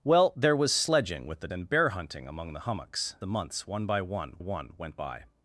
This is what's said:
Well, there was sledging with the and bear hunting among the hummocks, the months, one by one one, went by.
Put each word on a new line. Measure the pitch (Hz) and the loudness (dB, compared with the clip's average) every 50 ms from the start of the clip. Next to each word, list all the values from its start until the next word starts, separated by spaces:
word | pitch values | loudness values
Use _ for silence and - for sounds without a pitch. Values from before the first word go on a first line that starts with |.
| _ | _
Well, | 139 160 175 185 - - | 6 8 8 8 6 4
there | 127 120 151 151 | 4 4 4 6
was | 143 143 135 - | 6 4 4 2
sledging | - - - 160 147 117 85 87 69 62 | 2 2 4 4 4 4 2 -4 -6 -6
with | 73 80 - | -8 -8 -8
the | - 76 | -6 -6
and | 87 90 90 - | -6 -6 -4 0
bear | 143 156 165 135 | 2 2 2 2
hunting | 95 92 82 76 - 73 64 67 | 0 -4 -8 -8 -10 -12 -12 -10
among | 78 80 82 82 | -10 -8 -8 -8
the | 76 73 | -10 -6
hummocks, | - 127 110 85 67 - - - - - - _ | -4 -4 -4 -4 -6 -8 -8 -6 -6 -6 -8 _
the | 104 | -6
months, | 95 107 107 85 80 - - - | -4 -2 -2 -4 -4 -8 -10 -8
one | - 98 104 107 | -6 -6 -4 -2
by | 101 104 101 | 0 0 -2
one | 92 90 98 98 78 67 - | -2 -2 -6 -6 -6 -8 -10
one, | - 87 95 98 82 69 - - | -12 -8 -6 -6 -6 -8 -10 -12
went | - 85 78 - | -10 -10 -10 -8
by. | - 73 67 60 58 - _ _ _ | -8 -8 -8 -8 -12 -16 _ _ _